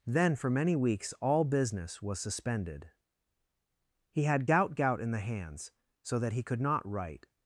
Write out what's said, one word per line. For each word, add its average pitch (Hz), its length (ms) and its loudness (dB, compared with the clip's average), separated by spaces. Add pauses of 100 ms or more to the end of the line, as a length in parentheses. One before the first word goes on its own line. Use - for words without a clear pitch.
Then 160 300 4
for 131 140 -2
many 151 260 4
weeks 123 460 2
all 147 220 4
business 123 580 0
was 101 180 -4
suspended; 87 720 -4 (1200)
he 151 140 0
had 143 240 2
gout 170 300 4
gout 131 260 2
in 117 80 -2
the 113 120 -2
hands 95 500 -8 (320)
so 120 160 -4
that 113 140 -2
he 120 100 -4
could 120 180 -4
not 143 260 -2
write. 92 380 -6 (200)